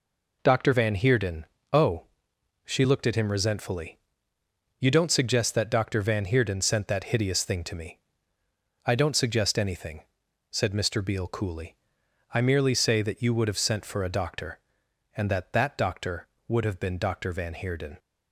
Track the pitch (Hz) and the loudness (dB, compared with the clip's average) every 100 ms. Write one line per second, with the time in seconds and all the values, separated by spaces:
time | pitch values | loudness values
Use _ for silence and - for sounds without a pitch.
0 | _ _ _ _ - 127 143 123 110 101 | _ _ _ _ 2 4 4 4 2 2
1 | 131 120 92 80 - _ _ 143 143 85 | 4 4 2 -6 -12 _ _ 2 2 0
2 | _ _ _ _ _ _ - - 131 135 | _ _ _ _ _ _ -8 0 2 4
3 | 123 110 104 101 104 101 - 90 80 - | 2 0 0 0 0 -2 -4 -8 -8 -14
4 | _ _ _ _ _ _ _ _ 127 156 | _ _ _ _ _ _ _ _ 4 4
5 | 170 - 120 127 113 - 107 117 107 113 | 4 0 2 2 2 0 2 0 0 0
6 | 101 107 95 127 104 95 - 107 98 98 | 0 0 2 2 2 0 0 0 0 -4
7 | - 117 101 90 - 95 82 87 82 - | 0 0 0 -2 -2 -4 -4 -10 -12 -16
8 | _ _ _ _ _ _ _ _ - 123 | _ _ _ _ _ _ _ _ -2 2
9 | 147 131 120 113 101 - 98 87 87 78 | 2 2 0 2 0 0 -2 -4 -10 -14
10 | _ _ _ _ _ - 110 104 101 110 | _ _ _ _ _ -2 0 0 -2 -2
11 | 98 98 90 - 95 82 85 _ _ _ | -2 -4 -4 -6 -6 -6 -12 _ _ _
12 | _ _ _ 120 123 139 135 120 - 110 | _ _ _ 0 4 4 4 2 2 2
13 | 107 98 120 117 110 98 - 107 - 104 | 0 -2 0 2 0 0 -2 -2 -4 -4
14 | 92 98 87 - 80 - _ _ _ _ | -2 -2 -4 -8 -12 -14 _ _ _ _
15 | _ - 104 95 - 117 139 - 101 - | _ -4 -2 -2 0 0 0 0 -4 -2
16 | 98 87 - _ - 117 107 92 95 90 | -8 -8 -12 _ -2 -2 0 -2 -4 -2
17 | 101 87 92 87 85 82 95 85 78 - | -4 -4 -6 -6 -6 -6 -6 -6 -10 -14
18 | _ _ _ | _ _ _